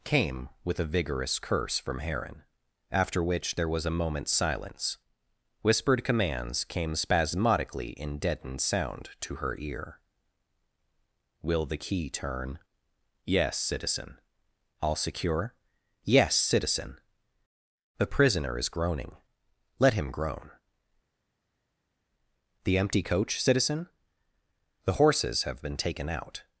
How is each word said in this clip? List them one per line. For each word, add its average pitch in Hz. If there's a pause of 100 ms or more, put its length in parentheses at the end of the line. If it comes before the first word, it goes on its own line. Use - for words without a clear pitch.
came 67 (140)
with 87
a 82
vigorous 73
curse 69
from 65
Heron. 76 (480)
After 92
which 87
there 85
was 80
a 82
moment's 78
silence; - (640)
whispered 123
commands 69
came 80
spasmodically 82
in 73
deadened 73
sound 69 (100)
to -
her 64
ear. 73 (1400)
"Will 80
the 76
key 82
turn?" 67 (680)
"Yes, 90
citizen." - (640)
"All 78
secure?" 85 (480)
"Yes, 113
citizen. - (1000)
The 104
prisoner 82
is 62
groaning." 82 (600)
"Let 127
him 76
groan." 76 (2250)
"The 92
empty 95
coach, -
citizen? 147 (1000)
The 92
horses 139
have 65
been 71
taken 80
out." - (180)